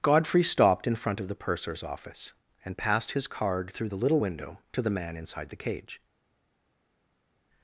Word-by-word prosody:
Godfrey 160 +4 +6
stopped 170 - +6
in 115 - +2
front 115 -2 -3
of 95 - -5
the 100 - -5
purser's - - -3
office, - - -8 0.3
and 95 0 -8
passed 110 +1 +1
his 140 0 +1
card 95 -6 -2
through 110 +2 -5
the 95 - -6
little 145 +5 +4
window 80 - -5
to 125 - 0
the 110 -3 0
man 85 -4 -4
inside 80 0 -6
the - - -12
cage. - - -7
105 Hz, 175 wpm, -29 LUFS, 95-130 Hz, 0.3 s, Godfrey